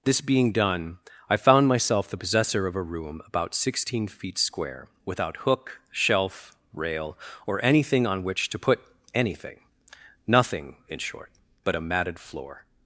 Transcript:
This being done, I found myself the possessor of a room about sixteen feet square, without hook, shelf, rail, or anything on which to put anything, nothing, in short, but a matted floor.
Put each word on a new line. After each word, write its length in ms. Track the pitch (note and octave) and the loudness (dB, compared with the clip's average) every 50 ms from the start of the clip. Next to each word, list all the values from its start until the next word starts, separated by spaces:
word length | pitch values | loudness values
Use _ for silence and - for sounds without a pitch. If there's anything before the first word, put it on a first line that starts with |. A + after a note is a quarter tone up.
| _ | _
This 160 | C#3 C3 - | 0 0 0
being 320 | - C3+ C3+ C3 B2 A#2 | 0 2 2 4 4 2
done, 460 | G2 A2 G#2 G2 F2+ F2 E2 E2 F2 - _ - - - - _ | 2 2 2 2 0 -2 -4 -8 -12 -14 _ -20 -20 -20 0 _
I 80 | G#2 | 0
found 300 | G#2+ - C3 C3 C3+ C#3 | 4 6 6 6 8 6
myself 420 | C3+ B2+ A#2+ - - A2+ G2+ G2 - | 4 2 2 2 2 0 0 0 -2
the 80 | - | -8
possessor 480 | F#2 - - A2 A2 A2+ - - G#2+ F#2+ | -8 -4 0 2 2 2 2 0 -2 -2
of 100 | F#2 F2 | -2 -2
a 60 | F#2+ | -4
room 400 | F2+ E2 E2+ E2 D#2+ D2+ D#2 D#2+ - | -6 -4 -6 -8 -8 -8 -10 -12 -14
about 260 | - - F2 E2+ - - | -4 -2 -2 -2 -2 -4
sixteen 540 | - - C3 - - - - B2+ A2+ G#2+ | -4 -4 -2 -2 -4 -6 -4 -4 -4 -4
feet 320 | F#2+ - _ - F#2 - - | -4 -6 _ -12 -8 -4 -2
square, 480 | - - - F#2+ D#2+ C#2 B1+ C2+ C#2+ - _ _ _ | -4 -2 -2 -6 -6 -6 -6 -12 -14 -18 _ _ _
without 320 | G2 F2+ - F#2 D#2+ - | -8 -4 -4 -4 -6 -6
hook, 420 | - - C3+ C3 - _ - - - _ _ | -4 0 0 0 0 _ -20 -20 -20 _ _
shelf, 640 | - - - - A2 F#2+ F#2+ F#2+ - - - - _ _ _ _ - | -4 -2 2 2 4 2 2 0 -4 -12 -20 -20 _ _ _ _ -10
rail, 420 | D2+ D#2+ E2 D#2+ D#2+ D#2 D#2 D2+ _ - - - - - | -6 -4 -4 -4 -4 -6 -8 -10 _ -18 -18 -18 -10 -6
or 180 | - G2 G2 - | -4 -2 0 4
anything 440 | B2 D3 D#3 C#3 - C#3 B2+ B2 | 4 4 4 4 4 2 2 2
on 160 | G#2+ F#2+ F#2+ F#2 | 2 0 0 -2
which 260 | F#2+ F#2 - - - | -2 -2 -2 -4 -4
to 80 | - | -6
put 220 | - - - A#2+ - - _ _ _ _ - - | -2 2 2 2 2 0 _ _ _ _ -4 -2
anything, 460 | A#2+ B2+ G#2 D#2 - - - - - _ _ _ _ _ _ - - - - _ _ _ | -2 0 0 -4 -6 -12 -16 -16 -16 _ _ _ _ _ _ -20 -20 -20 -20 _ _ _
nothing, 520 | - A2+ B2+ A#2+ - - E2 C#2+ C2+ - _ _ | 6 6 6 6 4 -4 -8 -8 -12 -18 _ _
in 100 | - D2+ | -12 -8
short, 320 | C#2 - - - - - - _ _ _ _ _ _ _ | -8 -8 -8 -10 -12 -18 -20 _ _ _ _ _ _ _
but 120 | G2 E2+ | -2 -2
a 60 | E2 | -2
matted 360 | E2 E2 F2+ F2+ F2 F2 E2 | -2 0 0 0 0 0 -4
floor. 480 | - - - - D2+ C2+ C#2 C#2+ - - _ _ _ _ | -10 -16 -12 -12 -12 -12 -12 -14 -18 -20 _ _ _ _